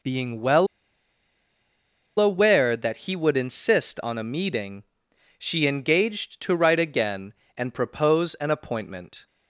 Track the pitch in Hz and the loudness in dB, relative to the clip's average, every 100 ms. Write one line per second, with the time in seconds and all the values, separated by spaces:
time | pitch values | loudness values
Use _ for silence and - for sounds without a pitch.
0 | 135 131 123 117 120 151 190 _ _ _ | -4 -4 -4 -4 2 4 4 _ _ _
1 | _ _ _ _ _ _ _ _ _ _ | _ _ _ _ _ _ _ _ _ _
2 | _ - 208 180 214 180 123 117 113 - | _ 0 2 4 4 6 4 0 -2 -6
3 | - 185 156 135 127 - - 202 - - | -8 0 0 0 -2 -2 2 2 2 -4
4 | 117 117 110 147 196 127 98 98 _ _ | -6 -6 -4 -4 -4 -4 -8 -14 _ _
5 | _ _ _ _ - 170 143 139 131 165 | _ _ _ _ -4 0 0 0 2 2
6 | 220 208 - - - 175 165 165 165 135 | 2 -4 -10 -8 -4 2 4 2 0 0
7 | 107 98 98 _ _ - 123 - 117 - | -2 -4 -12 _ _ -8 -6 -4 -6 0
8 | 151 160 170 - 147 151 - 113 90 92 | 2 2 0 -4 -4 -4 -4 -6 -6 -12
9 | 90 - _ _ | -14 -20 _ _